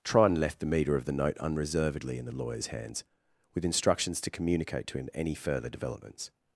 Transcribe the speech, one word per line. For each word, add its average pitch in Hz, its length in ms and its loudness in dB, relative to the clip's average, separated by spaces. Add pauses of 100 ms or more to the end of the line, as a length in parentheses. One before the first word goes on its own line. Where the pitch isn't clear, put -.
Tryon 104 320 8
left 78 240 0
the - 60 -4
meter 76 300 2
of 65 100 0
the 73 60 -2
note 71 260 0
unreservedly 76 800 -2
in 62 80 -8
the 62 100 -10
lawyer's 58 320 -6
hands, 113 360 -8 (500)
with 87 120 -2
instructions 87 560 2
to - 80 -4
communicate 82 580 0
to - 100 -8
him 65 160 -6
any 80 220 -2
further 62 340 -4
developments. 58 600 -10 (240)